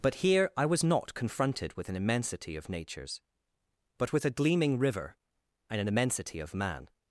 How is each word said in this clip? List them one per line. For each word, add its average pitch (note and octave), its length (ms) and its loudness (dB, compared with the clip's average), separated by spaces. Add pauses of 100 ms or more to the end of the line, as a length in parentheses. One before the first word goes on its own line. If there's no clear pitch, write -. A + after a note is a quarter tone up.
But C3+ 140 2
here F#3 420 4
I C#3+ 80 2
was D#3+ 180 2
not E3 300 2
confronted B2+ 640 -2
with - 120 -6
an F#2 80 -6
immensity G2 600 -2
of D#2 140 -10
natures, D#2+ 520 -8 (760)
but - 140 -2
with D3+ 140 0
a C#3+ 60 2
gleaming D3 480 2
river B2 380 -2 (520)
and A2 100 -2
an G#2 80 0
immensity G#2+ 520 0
of D2+ 140 -8
man. F#2 360 -4 (200)